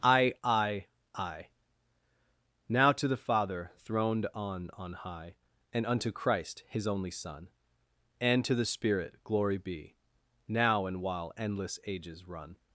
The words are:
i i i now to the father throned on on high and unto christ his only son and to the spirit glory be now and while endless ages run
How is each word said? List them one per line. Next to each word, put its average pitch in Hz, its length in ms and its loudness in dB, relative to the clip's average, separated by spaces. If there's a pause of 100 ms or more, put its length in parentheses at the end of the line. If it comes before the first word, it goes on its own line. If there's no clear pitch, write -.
i 127 300 8 (100)
i 107 420 2 (280)
i 85 360 -8 (1160)
now 135 240 6
to 139 160 0
the 131 100 2
father 95 600 0
throned 110 560 0
on 95 400 -6
on 90 200 -10
high 85 400 -12 (400)
and 117 120 0
unto 120 240 0
christ - 580 -2
his 110 200 -4
only 98 220 -2
son 80 380 -12 (680)
and 123 280 4
to 127 100 4
the 117 100 2
spirit 101 500 -2 (100)
glory 101 320 0
be 90 380 -10 (540)
now 110 360 2
and 92 140 -4
while 90 380 -4
endless 101 480 -4
ages 90 420 -10
run 82 280 -12 (200)